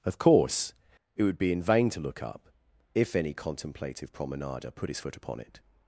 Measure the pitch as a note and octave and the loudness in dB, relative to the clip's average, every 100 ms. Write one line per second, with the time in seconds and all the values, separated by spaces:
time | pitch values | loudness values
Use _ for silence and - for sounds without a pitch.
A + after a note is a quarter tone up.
0 | - - E3+ C3+ C2 - - - _ - | -4 4 8 8 6 -2 -6 -12 _ -20
1 | _ - G2+ F2 F#2 F2 F2 A2 A#2+ G2 | _ 0 0 2 0 2 4 4 4 -2
2 | C#2+ - A#1 G1+ - _ _ _ _ A2+ | -8 -6 -10 -12 -20 _ _ _ _ 0
3 | A#2 F#2 D#2 D2 - D2 D2+ C#2+ C#2+ C2 | 2 0 -2 -6 -8 -6 -10 -8 -10 -10
4 | - - C#2 C#2 C#2 B1+ B1+ - - - | -14 -8 -6 -6 -6 -8 -10 -8 -8 -6
5 | C#2 - - A#1 - - _ _ | -8 -10 -10 -10 -12 -20 _ _